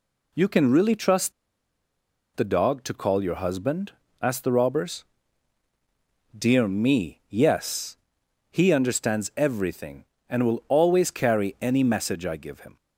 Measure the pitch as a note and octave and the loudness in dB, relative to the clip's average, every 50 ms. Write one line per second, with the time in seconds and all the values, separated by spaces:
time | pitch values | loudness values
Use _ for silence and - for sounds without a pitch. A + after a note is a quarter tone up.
0 | _ _ _ _ _ _ _ D3 F3+ G3+ - F#3+ D3+ A#2+ B2+ D#3+ G3+ A3+ A3+ - | _ _ _ _ _ _ _ 0 0 2 4 4 4 6 6 4 4 4 0 0
1 | - - F#3 F#3 - - _ _ _ _ _ _ _ _ _ _ _ _ _ _ | 2 2 2 2 0 -6 _ _ _ _ _ _ _ _ _ _ _ _ _ _
2 | _ _ _ _ _ _ _ - A#2 G2 G2 F2 F#2 B2 C#3+ B2+ _ - - - | _ _ _ _ _ _ _ -6 -4 0 2 2 2 2 0 -2 _ -10 -10 -4
3 | - G#2 F#2+ G2 G2+ F2 E2 F2 F#2 F2+ F#2 F#2+ F#2 C3 D3+ F#3 G3+ G3 _ _ | 0 0 0 0 0 -2 -4 -4 -4 -4 -6 -4 -4 -4 -4 -4 -8 -10 _ _
4 | _ _ _ _ A#2+ B2 B2+ - - C3 B2 A#2+ B2 B2+ C3 D3+ F3 E3 - - | _ _ _ _ -4 -4 -4 -2 -2 0 2 2 2 2 0 -4 -6 -6 -12 -14
5 | _ _ _ _ _ _ _ _ _ _ _ _ _ _ _ _ _ _ _ _ | _ _ _ _ _ _ _ _ _ _ _ _ _ _ _ _ _ _ _ _
6 | _ _ _ _ _ _ - G#2+ G#2+ A#2 B2+ B2+ A#2 G2+ F#2+ G2+ A2+ C3 C#3+ B2 | _ _ _ _ _ _ -16 -2 0 2 4 4 2 0 -2 0 0 2 2 0
7 | F2+ D2 - _ _ _ G2+ G#2 C#3 D#3+ G#2+ - - - - - - - - _ | 0 -4 -10 _ _ _ 0 2 2 2 2 0 -4 -8 -10 -10 -10 -12 -16 _
8 | _ _ _ _ _ _ _ _ _ _ _ - F3+ F#3+ D#3+ C3+ C3 B2 A2+ - | _ _ _ _ _ _ _ _ _ _ _ 2 2 4 4 2 0 0 -2 -2
9 | - A#2 A2 G#2+ G2+ - _ - D3 D3 B2 G#2 F#2+ F2 - - - D2+ C#2 C#2 | -2 -2 -2 -2 -4 -6 _ -2 -2 -2 0 -2 -4 -4 -6 -8 -14 -16 -16 -18
10 | - _ _ _ _ _ B2+ B2 B2 A#2 A2+ A#2 _ _ C#3 D3+ E3 F3 F3 F#3 | -20 _ _ _ _ _ -2 0 0 0 0 -2 _ _ 2 2 4 4 2 2
11 | F3 - _ - C#3 A#2+ A2+ G#2+ G2+ G2 - _ A2+ B2 B2+ C3+ C3 B2 A2+ F#2+ | 0 0 _ -2 0 2 2 2 0 -4 -4 _ -4 0 0 2 2 2 0 0
12 | - - G2+ E2+ F2 F2 D#2+ D#2 C#2+ D2 C#2 - - - G1+ _ _ _ _ | -2 -6 -6 -6 -6 -8 -8 -8 -10 -16 -16 -16 -20 -20 -20 _ _ _ _